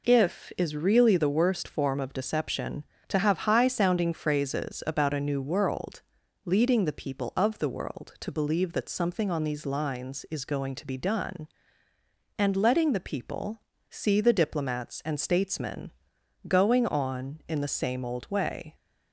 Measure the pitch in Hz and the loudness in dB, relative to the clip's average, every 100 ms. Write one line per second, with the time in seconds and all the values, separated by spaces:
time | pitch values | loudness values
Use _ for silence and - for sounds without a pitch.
0 | - 240 185 - - - 170 151 175 233 | 6 6 6 0 -10 -2 -2 0 4 6
1 | 240 180 147 147 175 185 - - 143 135 | 6 6 2 2 2 0 -6 -2 0 0
2 | 139 135 - 156 - - 127 127 - _ | -4 -4 -2 -2 -2 -6 -4 -6 -10 _
3 | _ 190 208 185 - 226 254 - 190 180 | _ 2 2 0 2 4 4 2 2 2
4 | 170 165 156 147 139 107 - - - - | 0 0 0 0 0 -2 -4 -6 -4 0
5 | 143 143 143 143 135 185 180 98 - - | 0 0 0 -2 0 0 0 -2 -8 -14
6 | _ _ _ _ - 196 240 240 165 - | _ _ _ _ 0 2 4 4 2 -2
7 | 139 131 123 - 208 214 139 - - - | -8 -4 -4 0 0 0 -4 -2 -8 -8
8 | - - - 156 147 165 180 151 - - | -14 -10 -6 -2 0 0 0 -2 -4 -2
9 | 175 - 208 165 151 147 143 139 147 127 | -2 -2 -2 0 -2 -4 -4 -2 -2 -4
10 | 131 139 - 151 - 139 135 131 135 131 | -8 -10 -8 -8 -4 -4 -2 -6 -6 -4
11 | 180 214 - - 151 _ _ _ _ _ | -2 -2 -4 -8 -12 _ _ _ _ _
12 | _ _ _ - 202 196 220 285 320 208 | _ _ _ -2 0 4 4 4 2 0
13 | - 127 - - 196 226 _ _ _ - | -2 -8 -6 -6 -6 -8 _ _ _ -2
14 | - 202 220 190 156 156 139 123 120 - | 2 4 4 4 2 0 -2 -4 -6 -8
15 | 156 147 - 180 196 - 120 - - _ | -4 -4 2 0 0 -4 -4 -6 -12 _
16 | _ _ _ _ 156 185 202 247 240 151 | _ _ _ _ 0 2 4 4 2 0
17 | 131 127 135 156 - 151 143 - 131 127 | -2 -4 -6 -10 -6 -4 -2 -2 -2 -2
18 | 127 123 - 202 165 - 156 _ _ _ | -4 -6 -4 -2 -2 -4 -12 _ _ _
19 | _ | _